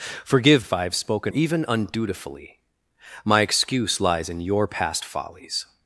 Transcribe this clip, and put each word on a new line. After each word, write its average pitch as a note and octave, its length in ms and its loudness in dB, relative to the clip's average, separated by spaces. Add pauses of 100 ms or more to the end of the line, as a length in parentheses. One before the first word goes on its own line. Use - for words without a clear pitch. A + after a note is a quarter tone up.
(240)
Forgive C3+ 400 6
if G2 140 -2
I F2+ 100 0
have F2+ 120 -2
spoken G#2+ 380 -4
even D#3 360 0
undutifully; G2+ 880 -4 (680)
my G#2+ 180 6
excuse - 580 0
lies E2+ 280 2
in E2+ 120 -6
your G2+ 260 0
past D#2+ 380 -4
follies. - 640 -10 (200)